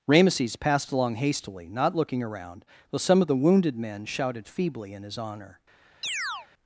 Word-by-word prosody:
Rameses 150 - +6
passed 145 0 0
along 125 -4 0
hastily, 105 -10 -4
not 150 - 0
looking 135 -6 -1
around, 100 -6 -11 0.2
though 140 - -3
some 185 +6 +5
of 185 - +3
the 140 - +2
wounded 160 0 +4
men 105 -2 -8
shouted 125 -5 -4
feebly 120 - -5
in 100 - -14
his 100 +2 -10
honor. 105 -4 -11
125 Hz, 160 wpm, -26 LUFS, 105-150 Hz, 0.2 s, Rameses